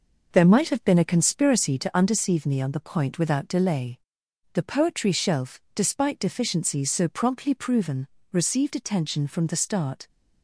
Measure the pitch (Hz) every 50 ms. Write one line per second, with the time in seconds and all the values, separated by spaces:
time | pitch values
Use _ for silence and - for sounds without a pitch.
0 | _ _ _ _ _ _ - 185 170 175 202 262 320 - 294 233 _ 208 180 175
1 | 165 - 180 170 160 - - - 285 285 254 202 - - 135 131 - 185 - 185
2 | 185 190 226 214 - - 180 160 - 147 139 135 131 135 139 151 _ - - 175
3 | 139 131 - - 165 151 151 139 - _ - 180 185 185 160 135 123 123 123 _
4 | _ _ _ _ _ _ _ _ _ _ _ 180 - - - 269 311 339 - -
5 | - 208 170 - - 208 165 135 127 - - - _ _ _ - 196 - - -
6 | 277 285 262 _ - 185 - - 240 - - 165 165 - - 143 139 135 - -
7 | 175 151 _ - 226 247 262 - - 285 262 _ - - 247 233 185 151 135 131
8 | 135 _ _ - _ _ - 180 160 - - 254 277 294 - 285 _ - 208 185
9 | 160 - - 151 143 139 - 175 165 156 175 - - - 220 190 151 131 - _
10 | - _ _ _ _ _ _ _